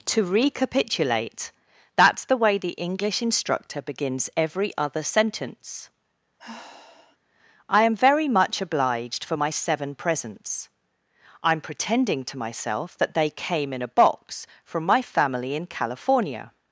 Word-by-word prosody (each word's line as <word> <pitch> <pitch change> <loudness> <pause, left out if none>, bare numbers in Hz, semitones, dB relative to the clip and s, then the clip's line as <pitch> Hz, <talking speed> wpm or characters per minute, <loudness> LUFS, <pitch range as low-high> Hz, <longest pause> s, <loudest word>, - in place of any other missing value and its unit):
To 220 - +2
recapitulate 260 +7 0 0.4
(that's - - +6
the 260 - +3
way 215 -4 +4
the 180 -3 -5
English 190 +5 -2
instructor 230 -9 -1
begins 135 -2 -4
every 175 +6 -1
other 150 +1 -2
sentence), 215 +6 -2 1.8
I 205 +1 +6
am 225 0 +4
very 280 +6 +5
much 190 -4 +3
obliged 130 -9 -2
for 165 - -3
my 150 -1 0
seven 145 -2 -2
presents. 135 - -4 0.7
I'm 160 -1 +3
pretending 195 - -1
to 135 - -9
myself 115 +5 -5
that - - -1
they 155 -2 +2
came 145 -6 -3
in 130 - -6
a 125 - -5
box - - +3 0.2
from 165 -1 -5
my 205 +7 +5
family 130 - -1
in 165 +4 -5
California. 130 - -2
165 Hz, 130 wpm, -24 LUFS, 140-210 Hz, 1.8 s, that's